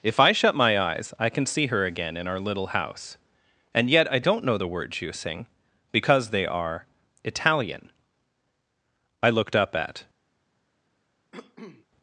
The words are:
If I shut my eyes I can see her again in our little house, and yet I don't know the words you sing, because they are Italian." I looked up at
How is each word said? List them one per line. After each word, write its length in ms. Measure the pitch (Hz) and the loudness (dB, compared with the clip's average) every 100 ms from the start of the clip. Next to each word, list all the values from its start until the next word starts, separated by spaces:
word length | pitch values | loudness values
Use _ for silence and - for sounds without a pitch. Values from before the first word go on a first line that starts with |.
If 160 | 107 - | 0 4
I 120 | 147 | 4
shut 240 | 214 226 | 6 2
my 240 | - 117 101 | 4 2 4
eyes 340 | 90 78 - - | 0 -4 -10 -4
I 100 | 113 | -2
can 160 | - | -2
see 220 | 131 - 135 | -2 -2 -2
her 180 | 113 | 0
again 320 | 92 87 82 82 | -2 -4 -8 -6
in 100 | 90 | -6
our 120 | 95 | -6
little 280 | 101 98 95 | -4 -6 -4
house, 500 | 101 78 - - - _ _ _ _ _ | -4 -4 -10 -18 -20 _ _ _ _ _
and 160 | 117 123 | 0 4
yet 240 | 160 160 | 4 4
I 60 | 131 | 2
don't 280 | 175 220 | 2 0
know 120 | 135 104 | 0 0
the 120 | 90 | -2
words 340 | 87 67 - | -4 -6 -8
you 100 | 80 | -8
sing, 340 | - 85 82 - _ _ _ _ | -8 -10 -10 -12 _ _ _ _
because 380 | 110 - 135 110 | 0 4 2 2
they 160 | 104 90 | -2 -2
are 400 | 87 82 82 - _ _ _ | -2 -4 -6 -12 _ _ _
Italian." 680 | - - 160 156 98 69 - _ _ _ _ _ _ _ _ _ _ _ _ _ | -10 0 2 2 -2 -8 -16 _ _ _ _ _ _ _ _ _ _ _ _ _
I 60 | 120 | 2
looked 260 | 113 104 110 | 2 0 0
up 180 | 98 | 0
at 300 | 82 - - - _ _ _ _ _ _ _ _ _ _ _ _ - - - 196 131 _ _ | -2 -6 -10 -20 _ _ _ _ _ _ _ _ _ _ _ _ -20 -20 -20 -20 -20 _ _